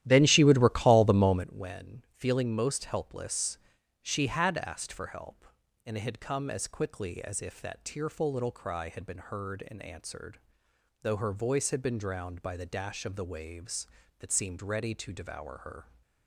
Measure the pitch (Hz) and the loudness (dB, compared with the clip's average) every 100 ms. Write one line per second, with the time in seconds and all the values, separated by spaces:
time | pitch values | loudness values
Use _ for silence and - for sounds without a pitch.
0 | 120 131 147 - 143 135 120 - 127 113 | 8 8 8 8 8 8 6 6 8 8
1 | 110 101 98 92 90 101 92 92 90 107 | 8 8 6 4 -2 -10 -12 -12 -14 -18
2 | _ _ 127 127 123 110 127 - - 98 | _ _ 0 2 0 0 0 -2 -4 -6
3 | - 92 92 - - - _ _ _ _ | -6 -12 -8 -4 -4 -8 _ _ _ _
4 | - - 135 120 180 170 - - - - | -6 -2 0 0 2 2 -2 -8 -10 -10
5 | - - - _ _ _ _ _ - 110 | -10 -10 -12 _ _ _ _ _ -8 -4
6 | 113 120 - 139 139 - - - 156 - | -4 -8 -6 -4 -4 -6 -8 -4 -6 -4
7 | 98 87 - 104 92 - 90 - - 147 | -8 -6 -8 -8 -8 -10 -12 -10 -12 -6
8 | 151 - 156 131 123 - 98 85 82 - | -6 -2 -2 -2 -4 -6 -6 -6 -6 -10
9 | 92 90 - 104 98 98 - 107 82 82 | -12 -14 -10 -10 -8 -10 -12 -12 -14 -12
10 | - - 82 - _ _ _ _ _ _ | -14 -14 -16 -18 _ _ _ _ _ _
11 | 110 104 110 98 117 139 - 143 131 117 | -4 -2 -4 -2 -2 0 0 -2 -2 -2
12 | 101 92 90 90 92 90 87 98 98 - | -4 -6 -8 -8 -8 -8 -8 -6 -6 -8
13 | 110 98 90 82 80 85 85 - - - | -8 -6 -8 -8 -10 -12 -10 -10 -10 -20
14 | _ _ - - 95 87 98 107 113 107 | _ _ -2 -2 -2 -6 -4 -2 -2 -6
15 | - 90 85 76 73 65 - 73 - _ | -8 -10 -10 -10 -12 -12 -14 -16 -18 _
16 | _ _ | _ _